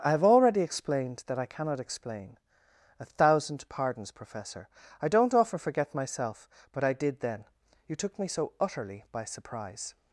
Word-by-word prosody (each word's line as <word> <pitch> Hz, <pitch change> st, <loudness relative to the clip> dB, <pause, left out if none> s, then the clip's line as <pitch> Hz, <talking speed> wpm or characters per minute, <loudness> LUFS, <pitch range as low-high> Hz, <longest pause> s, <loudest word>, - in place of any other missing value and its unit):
I 145 Hz, -, +3 dB
have 155 Hz, +3 st, +3 dB
already 235 Hz, -1 st, +8 dB
explained 135 Hz, -7 st, -3 dB
that 130 Hz, -, -4 dB
I 130 Hz, -, -2 dB
cannot 145 Hz, +2 st, -5 dB
explain." 115 Hz, -5 st, -10 dB, 0.6 s
"A -, -, -12 dB
thousand 150 Hz, -2 st, +3 dB
pardons, 125 Hz, -7 st, -4 dB
Professor. -, -, -13 dB, 0.3 s
I 150 Hz, -, -1 dB
don't 235 Hz, +8 st, +5 dB
often 230 Hz, -6 st, +4 dB
forget 145 Hz, -1 st, -3 dB
myself, 130 Hz, -5 st, -5 dB, 0.2 s
but 135 Hz, -, -6 dB
I 135 Hz, -1 st, +3 dB
did 140 Hz, 0 st, -3 dB
then. 110 Hz, -3 st, -5 dB, 0.4 s
You 155 Hz, -, -7 dB
took 200 Hz, +4 st, -5 dB
me 195 Hz, -3 st, -4 dB
so 160 Hz, -2 st, -3 dB
utterly 105 Hz, -, -4 dB
by 115 Hz, -2 st, -7 dB
surprise." -, -, -10 dB
145 Hz, 165 wpm, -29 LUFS, 125-165 Hz, 0.6 s, already